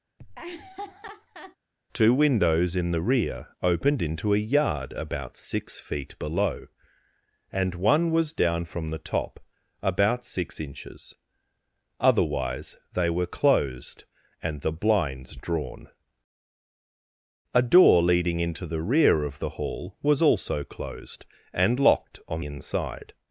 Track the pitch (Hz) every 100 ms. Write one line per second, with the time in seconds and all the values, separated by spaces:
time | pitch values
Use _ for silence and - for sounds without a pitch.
0 | _ _ - 226 339 349 403 - 403 -
1 | 403 403 _ - 349 _ _ _ _ -
2 | 110 131 151 117 85 80 87 90 87 85
3 | 95 135 78 64 69 _ 90 87 143 143
4 | 78 82 104 104 107 139 131 73 67 -
5 | 76 73 65 - - 107 - - - 73
6 | 67 - 76 85 98 67 65 _ _ _
7 | _ _ _ _ _ 98 92 85 98 156
8 | 170 160 160 - 85 85 85 87 80 78
9 | - 98 62 - - _ _ _ 98 92
10 | 101 120 - - 82 - 73 67 - -
11 | - - _ _ _ _ _ _ _ _
12 | 131 113 80 71 64 65 78 - _ -
13 | 85 85 87 - 143 110 71 64 - -
14 | - _ _ _ 87 76 80 80 107 104
15 | 73 65 67 - - 82 65 58 60 _
16 | _ _ _ _ _ _ _ _ _ _
17 | _ _ _ _ _ 123 123 175 160 87
18 | 87 90 85 85 85 82 82 80 85 147
19 | 139 80 73 - 78 - 71 64 90 _
20 | 143 143 156 113 - 76 71 - 69 62
21 | - - - _ _ - 95 123 131 76
22 | _ - - 82 73 71 - 95 71 55
23 | - _ _